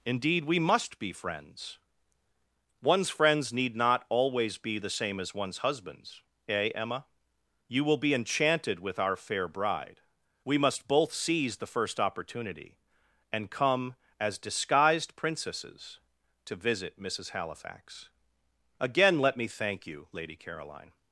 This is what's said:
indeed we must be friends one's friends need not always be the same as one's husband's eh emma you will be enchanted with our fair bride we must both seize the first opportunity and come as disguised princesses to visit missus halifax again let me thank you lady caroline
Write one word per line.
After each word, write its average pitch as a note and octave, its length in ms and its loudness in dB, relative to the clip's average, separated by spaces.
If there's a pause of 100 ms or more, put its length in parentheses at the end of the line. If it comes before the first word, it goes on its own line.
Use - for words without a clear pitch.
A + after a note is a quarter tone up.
indeed C#3 400 2
we E3+ 140 2
must F#3+ 400 2
be F#2 140 -6
friends - 640 -10 (1040)
one's F3+ 280 6
friends D3+ 440 4
need B2 220 0
not A#2+ 340 4
always A#2+ 480 2
be A2 220 -4
the G2 100 -6
same G2+ 300 -2
as F#2 160 -8
one's G2 240 -4
husband's A2 640 -6 (260)
eh G#2 240 2
emma A#2+ 320 -4 (640)
you C3 160 0
will D3+ 140 4
be C#3+ 160 2
enchanted B2+ 640 0
with F#2 180 -6
our G2 180 2
fair F#2+ 320 -4
bride E2 540 -4 (420)
we C#3+ 140 0
must C#3+ 300 2
both D3+ 260 4
seize D3+ 440 -2
the A2 100 -10
first A2+ 320 -2
opportunity F#2+ 800 -4 (520)
and G#2+ 200 -6
come B2+ 440 0 (260)
as G#2+ 180 -2
disguised D3+ 800 2
princesses - 840 -8 (460)
to - 100 -8
visit F#2 420 -2
missus F#2+ 340 -10
halifax - 760 -12 (720)
again D#3 400 4
let C3+ 180 4
me A#2 120 -4
thank G2+ 400 -4
you D2+ 240 -14
lady E2 240 -8
caroline D#2 560 -14 (200)